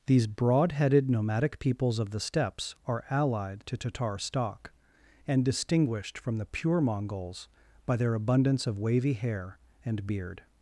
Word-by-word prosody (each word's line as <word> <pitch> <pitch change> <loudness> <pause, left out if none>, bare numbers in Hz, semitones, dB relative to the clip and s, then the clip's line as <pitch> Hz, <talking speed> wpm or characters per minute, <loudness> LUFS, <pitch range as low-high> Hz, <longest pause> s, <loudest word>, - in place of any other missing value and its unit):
These 130 -5 +6
broad 125 +10 +3
headed 140 -2 +5
nomadic 110 +4 +1
peoples 125 -4 0
of 110 -3 -2
the 105 +1 -5
Steppes - - -2
are 120 -2 -3
allied 110 -8 -1
to 125 - -5
Tatar 115 -4 -4
stock, - - -4 0.6
and 130 -3 +3
distinguished 135 - +1
from 115 -3 -4
the 105 - -5
pure 165 - 0
Mongols 100 - -3 0.4
by 125 - +1
their 120 -1 +1
abundance 130 +4 +3
of 110 -5 -2
wavy 125 +6 +2
hair 100 -6 -5 0.3
and 105 -3 -4
beard. 95 -3 -6
120 Hz, 155 wpm, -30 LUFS, 105-135 Hz, 0.6 s, These